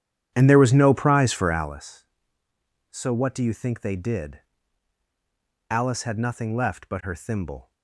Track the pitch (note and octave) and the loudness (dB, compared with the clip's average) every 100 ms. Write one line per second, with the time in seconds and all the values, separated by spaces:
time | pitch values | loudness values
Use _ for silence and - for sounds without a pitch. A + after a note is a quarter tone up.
0 | _ _ _ - C3+ C#3+ C3 C#3 C#3 B2+ | _ _ _ 4 8 8 6 6 4 4
1 | D3+ C#3+ B2+ - F2+ E2 D2+ D2 - - | 2 2 0 0 -2 -2 -6 -12 -20 -20
2 | _ _ _ _ _ _ _ _ _ - | _ _ _ _ _ _ _ _ _ -10
3 | C3 A#2 C3 - A#2 G#2 B2+ A#2 G#2+ F#2+ | -6 -2 -4 -2 -4 -4 -6 -6 -6 -6
4 | G2+ A2 D2 C#2 _ _ _ _ _ _ | -4 -6 -8 -16 _ _ _ _ _ _
5 | _ _ _ _ _ _ _ A2+ B2+ B2 | _ _ _ _ _ _ _ -4 -2 -6
6 | - G#2+ A#2+ - A2 A#2 A#2 - - F#2+ | -6 -6 -6 -6 -6 -4 -4 -6 -10 -10
7 | G2 E2+ - G#2+ D#2+ C2+ _ _ | -8 -10 -8 -8 -8 -12 _ _